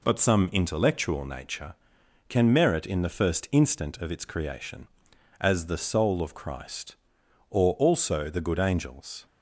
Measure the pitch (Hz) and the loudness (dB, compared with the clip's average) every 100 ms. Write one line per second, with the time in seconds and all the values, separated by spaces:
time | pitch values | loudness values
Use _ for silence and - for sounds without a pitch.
0 | - 113 - 107 92 101 87 78 123 156 | 0 0 4 4 4 2 -2 2 2 2
1 | - 73 67 65 67 - 76 - _ _ | -4 -4 -6 -10 -10 -12 -12 -16 _ _
2 | _ _ _ 127 117 135 160 80 - 92 | _ _ _ 2 6 6 4 2 -2 -2
3 | 87 - 92 82 - 143 151 - 73 - | -2 2 0 0 0 4 4 0 -6 -6
4 | 82 82 - 85 76 67 - - - _ | -8 -8 -8 -6 -6 -8 -12 -14 -18 _
5 | _ _ _ _ 95 92 82 82 - 110 | _ _ _ _ 0 0 -2 -6 -2 0
6 | 110 90 80 - - 67 69 - - _ | 2 0 -4 -6 -10 -10 -12 -14 -16 _
7 | _ _ _ _ _ 104 92 - 156 170 | _ _ _ _ _ 2 2 4 2 2
8 | - 78 76 85 82 82 95 90 64 65 | 0 -2 -2 -4 -2 0 2 0 -2 -14
9 | - - - _ | -16 -18 -20 _